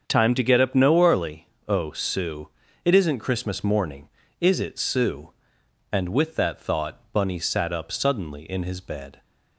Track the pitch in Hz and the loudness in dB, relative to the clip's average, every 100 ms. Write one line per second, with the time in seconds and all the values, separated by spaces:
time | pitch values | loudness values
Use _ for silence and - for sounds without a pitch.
0 | _ 127 113 123 120 123 127 131 135 170 | _ 2 4 2 2 2 4 4 4 6
1 | 175 113 82 78 _ _ - 98 78 - | 4 4 -2 -8 _ _ -2 -2 -2 -6
2 | - 98 85 76 76 _ _ _ 175 190 | -6 -4 -4 -6 -12 _ _ _ 4 4
3 | 175 127 - 120 110 92 104 104 85 69 | 4 -2 -2 -2 -2 -2 0 0 -2 -8
4 | 71 _ _ _ 175 160 87 - - 127 | -16 _ _ _ 0 0 -4 -6 -4 0
5 | 117 71 - _ _ _ _ _ _ 101 | 0 -2 -12 _ _ _ _ _ _ -2
6 | 90 110 156 - 87 76 - 80 76 - | 0 0 0 0 -2 -2 -4 -2 -2 -8
7 | _ 107 98 87 - 101 85 85 78 - | _ -2 0 -2 -4 -2 -2 -4 -6 -2
8 | 139 127 80 73 80 92 90 92 - 76 | -2 -2 -6 -10 -6 -4 -4 -6 -8 -10
9 | 69 - _ _ _ | -10 -18 _ _ _